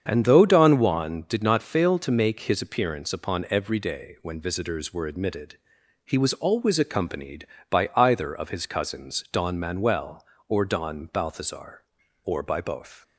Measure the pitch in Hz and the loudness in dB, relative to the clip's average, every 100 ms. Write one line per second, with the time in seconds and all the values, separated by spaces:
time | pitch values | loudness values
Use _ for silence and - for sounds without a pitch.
0 | - 117 117 143 202 180 156 139 113 82 | 2 2 8 8 10 8 8 8 4 2
1 | 80 82 - 113 110 110 - 160 175 180 | -4 -6 -4 -2 2 2 0 0 2 0
2 | - 120 110 107 - 107 - - 90 76 | 0 2 0 -2 -4 -4 -4 -4 -4 -6
3 | - 92 - 90 90 101 101 110 98 69 | -8 -6 -2 -4 0 -2 0 -4 -4 -8
4 | 60 - 82 80 87 90 87 82 76 87 | -14 -14 -10 -6 -6 -4 -6 -6 -6 -6
5 | 78 76 95 80 73 - _ _ _ _ | -6 -4 -6 -6 -16 -20 _ _ _ _
6 | - 131 135 - 175 233 233 160 147 - | -4 0 0 0 -2 0 0 0 -2 -2
7 | 85 73 69 71 - - _ 90 98 - | -4 -6 -12 -14 -18 -20 _ 0 2 4
8 | 127 120 73 - 82 90 - - 73 65 | 4 2 -2 -6 -8 -8 -6 -6 -6 -8
9 | 67 - - 101 90 90 85 90 113 90 | -10 -10 -4 -2 -2 -2 -4 -2 0 0
10 | 71 78 _ _ _ 101 98 87 80 76 | -4 -16 _ _ _ -2 0 -2 -4 -8
11 | 82 101 80 - - - - - _ _ | -6 -4 -4 -6 -12 -12 -16 -20 _ _
12 | _ _ - 76 71 76 85 65 - - | _ _ -6 -6 -4 -6 -4 -10 -12 -20
13 | _ | _